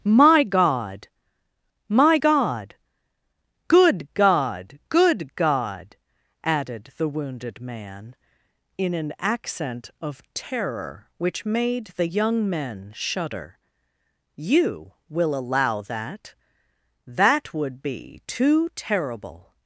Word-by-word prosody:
My 290 +9 +8
God! 130 - 0 0.8
my 280 +10 +6
God! 305 -1 +1 0.9
Good 340 - +6
God! 140 - +2
good 320 - +3
God!" 120 - -2 0.5
added 140 -6 -3
the 160 -1 -1
wounded 130 -7 -8
man, 110 -1 -12 0.6
in 185 -2 -2
an 155 -2 -5
accent 160 - -4
of 145 -3 -8
terror 95 +11 -6
which 180 +5 -3
made 240 +1 -1
the 175 -1 0
young 215 +5 0
men 120 - -6
shudder; - - -5 0.8
"you 280 - 0 0.2
will 160 -2 -1
allow 130 -4 0
that? 110 +1 -9 0.7
that 275 - +3
would 135 -4 -5
be 140 -3 -9
too 305 +6 +2
terrible!" 120 - -5
150 Hz, 100 wpm, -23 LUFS, -, 0.9 s, My